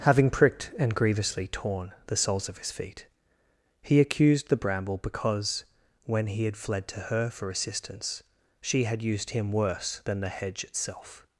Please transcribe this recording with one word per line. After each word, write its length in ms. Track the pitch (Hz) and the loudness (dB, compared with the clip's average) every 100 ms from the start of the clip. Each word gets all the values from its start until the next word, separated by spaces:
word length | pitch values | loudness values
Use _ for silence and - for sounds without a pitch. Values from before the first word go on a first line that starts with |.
Having 300 | 147 135 135 | 8 6 6
pricked 400 | - 139 - - - | 6 6 6 -12 0
and 160 | 127 | 0
grievously 520 | 107 110 107 101 - 92 | 2 2 2 -2 -4 -6
torn 460 | - 107 95 90 - - | -6 -4 -4 -8 -14 -6
the 80 | |
soles 340 | - - 98 - | -2 0 -2 -4
of 80 | 92 | -10
his 140 | - | -10
feet, 340 | - 95 - - _ _ _ _ _ _ _ | -8 -10 -12 -20 _ _ _ _ _ _ _
he 160 | - 143 | 4 6
accused 500 | 143 - 151 147 - | 6 6 6 6 2
the 80 | 123 | 0
Bramble 400 | 101 95 95 95 | 0 -2 -2 -4
because, 680 | 104 - 113 104 104 - - _ _ _ | -4 -2 -2 -2 -4 -6 -10 _ _ _
when 200 | - 110 | -4 -2
he 200 | 107 101 | -2 -2
had 120 | 110 107 | -4 -4
fled 300 | - 101 95 | -6 -6 -6
to 140 | 101 | -12
her 280 | - 113 117 | -4 -2 -2
for 220 | - 98 | -6 -8
assistance, 720 | 90 - - - - - - _ _ _ _ | -6 -6 -8 -10 -10 -8 -10 _ _ _ _
she 220 | - 135 | -2 0
had 180 | 113 113 | 0 -2
used 300 | 113 104 - | -2 -2 -2
him 200 | 117 104 | -2 0
worse 480 | 107 101 87 - - | 0 0 -2 -8 -6
than 160 | - 98 | -4 -2
the 80 | 95 | -4
hedge 400 | - 98 90 - | -4 -8 -8 -10
itself. 600 | - - 92 - - _ | -8 -8 -10 -18 -20 _